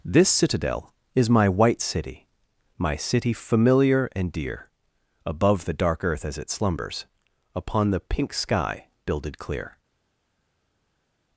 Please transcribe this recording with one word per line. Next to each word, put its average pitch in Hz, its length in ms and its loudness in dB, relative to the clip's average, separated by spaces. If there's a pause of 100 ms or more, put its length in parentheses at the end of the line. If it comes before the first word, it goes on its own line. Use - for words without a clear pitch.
This 147 260 4
citadel 80 640 -2 (200)
is 123 160 2
my 110 180 6
white 104 320 4
city, - 480 -8 (520)
My 80 160 -2
city 117 380 -2
familiar 131 840 4
and 90 160 -2
dear, 65 380 -8 (580)
Above 98 380 0
the 87 80 -4
dark 82 300 -2
earth 80 220 -4
as 73 140 -8
it - 100 -12
slumbers, 80 560 -4 (500)
Upon 104 360 0
the 90 80 0
pink - 340 -4
sky 65 540 -4 (180)
builded 76 320 -4
clear. - 400 -10 (1600)